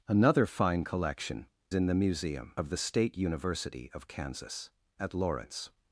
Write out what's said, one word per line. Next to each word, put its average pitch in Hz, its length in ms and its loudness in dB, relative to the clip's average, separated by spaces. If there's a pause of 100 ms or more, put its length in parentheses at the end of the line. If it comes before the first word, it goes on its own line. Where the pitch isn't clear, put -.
Another 117 380 6
fine 87 380 2
collection 76 640 -4 (280)
in 92 120 4
the 90 80 4
Museum 85 640 0
of 76 120 -4
the - 80 -2
State - 380 0
University 82 800 -2
of - 140 -12
Kansas, - 640 -10 (300)
at 98 140 -4
Lawrence. 87 560 -4 (220)